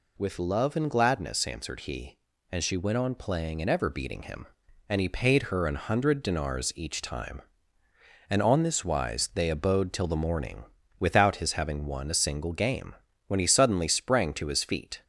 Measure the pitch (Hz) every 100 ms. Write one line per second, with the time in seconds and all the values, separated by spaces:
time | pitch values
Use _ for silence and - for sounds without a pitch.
0 | _ - 98 - 90 101 139 160 156 117
1 | 120 135 76 - - 58 - - - 65
2 | 62 _ _ _ _ 90 - 95 98 120
3 | 127 123 - 87 80 80 87 175 76 71
4 | 65 50 - - - _ - - _ 101
5 | 90 - 127 135 - 92 80 71 - 110
6 | 143 143 101 85 69 64 - - 80 -
7 | - 64 - 67 - _ _ _ _ _
8 | - - _ 101 107 143 165 156 90 73
9 | 60 57 - - 85 76 95 95 92 -
10 | 87 80 80 82 69 50 - _ _ _
11 | 90 104 101 - 82 - 76 73 71 67
12 | 69 82 - 71 82 85 110 131 - -
13 | _ _ _ 98 87 - 131 92 82 -
14 | - 127 82 71 78 71 - 80 - -